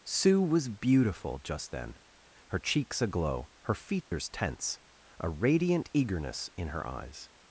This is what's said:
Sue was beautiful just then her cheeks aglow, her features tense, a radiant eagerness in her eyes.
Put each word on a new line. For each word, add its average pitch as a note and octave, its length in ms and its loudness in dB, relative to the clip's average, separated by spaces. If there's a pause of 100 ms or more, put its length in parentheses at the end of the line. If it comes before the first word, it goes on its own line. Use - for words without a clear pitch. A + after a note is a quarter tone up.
Sue G3 380 4
was D#3+ 260 2
beautiful A2+ 760 2
just - 280 -6
then A#1+ 260 -8 (520)
her F#2+ 100 -2
cheeks - 420 -2
aglow, D#2+ 480 0 (120)
her - 140 0
features - 520 -4
tense, - 520 -4 (420)
a E2+ 80 -2
radiant D3+ 640 2
eagerness F#2 640 -2
in E2+ 120 -4
her D#2 160 -4
eyes. B1 440 -10 (200)